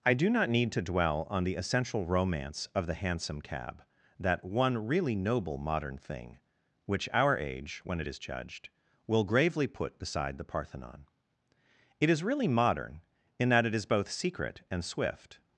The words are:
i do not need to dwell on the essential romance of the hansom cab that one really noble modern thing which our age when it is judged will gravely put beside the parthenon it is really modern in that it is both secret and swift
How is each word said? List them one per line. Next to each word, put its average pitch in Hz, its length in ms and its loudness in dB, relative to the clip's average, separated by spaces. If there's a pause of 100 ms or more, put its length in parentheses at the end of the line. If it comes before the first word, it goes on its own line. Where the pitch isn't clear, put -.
i 127 120 4
do 165 160 2
not 214 180 2
need 117 220 2
to 113 100 -2
dwell 85 480 0
on 92 140 0
the 92 100 0
essential 107 540 -2
romance 87 680 -2
of 95 140 0
the 82 80 -2
hansom 85 440 -4
cab 67 440 -10 (360)
that 92 240 0
one 113 440 0
really 143 280 0
noble 95 440 0
modern 73 400 -2
thing 62 400 -12 (480)
which 98 260 -2
our 131 240 4
age 69 460 -8
when 87 180 -4
it 73 80 -4
is - 120 -8
judged - 500 -10 (400)
will 110 160 4
gravely 143 420 4
put - 320 -6
beside 69 400 -4
the 76 60 -10
parthenon 71 600 -8 (920)
it 151 100 4
is 160 140 4
really 254 240 0
modern 82 540 2 (400)
in 123 80 4
that 117 180 8
it 110 80 0
is 107 120 -2
both 104 240 2
secret - 600 -4
and 87 140 -2
swift - 560 -6 (160)